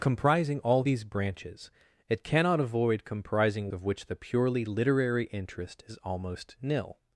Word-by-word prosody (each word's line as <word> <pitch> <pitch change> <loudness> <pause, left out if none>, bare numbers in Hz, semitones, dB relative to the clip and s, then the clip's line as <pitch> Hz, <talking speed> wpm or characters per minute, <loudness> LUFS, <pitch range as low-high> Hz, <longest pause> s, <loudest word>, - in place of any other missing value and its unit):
Comprising 145 +3 +3
all 125 +2 +4
these 130 -4 +1
branches, 100 -4 -6 0.4
it - - -1
cannot 165 +1 +4
avoid 115 -4 +1
comprising 105 0 0
of 95 -1 -9
which 100 0 -3
the - - -7
purely 125 -1 0
literary 120 +2 +2
interest 90 -3 -10
is 110 0 -15
almost 90 -1 -8
nil. 140 0 -3
115 Hz, 140 wpm, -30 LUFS, 100-135 Hz, 0.4 s, all